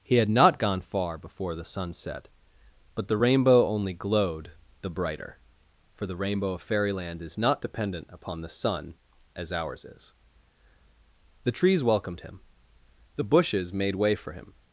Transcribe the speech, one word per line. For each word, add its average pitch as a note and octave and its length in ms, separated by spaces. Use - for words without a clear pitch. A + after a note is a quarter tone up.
He - 140
had A2+ 140
not C3+ 300
gone G2 220
far F2 360
before E2+ 380
the D#2+ 100
sun F2+ 280
set. - 340
But G#2 120
the G#2+ 100
rainbow B2 520
only G2 260
glowed F2 600
the F#2+ 80
brighter: E2 500
for - 140
the F2+ 100
rainbow G2 360
of F2+ 80
Fairyland F#2+ 600
is E2 160
not B2 240
dependent G2 480
upon F2 320
the E2 80
sun E2+ 460
as E2+ 180
ours D#2+ 320
is. - 280
The A#2+ 80
trees F3+ 320
welcomed G2+ 380
him. - 200
The D3 80
bushes G2+ 500
made G2 220
way G#2+ 200
for - 180
him. A2+ 200